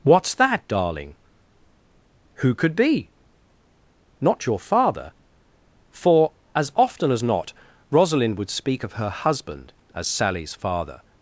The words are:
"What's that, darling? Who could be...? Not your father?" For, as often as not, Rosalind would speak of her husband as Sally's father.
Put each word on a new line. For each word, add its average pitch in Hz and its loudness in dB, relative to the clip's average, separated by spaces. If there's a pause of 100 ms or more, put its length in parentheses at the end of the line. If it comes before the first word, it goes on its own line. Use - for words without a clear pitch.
"What's 175 4
that, 262 0
darling? 82 -4 (1200)
Who 127 0
could 160 0
be...? 277 0 (1080)
Not - 0
your 107 -2
father?" 165 -2 (800)
For, 160 4 (240)
as 143 -2
often 240 0
as 117 0
not, 110 -2 (380)
Rosalind 139 2
would 101 -6
speak - -6
of 110 -12
her 107 -6
husband 80 -6 (220)
as 87 -8
Sally's 92 -4
father. 85 -6 (200)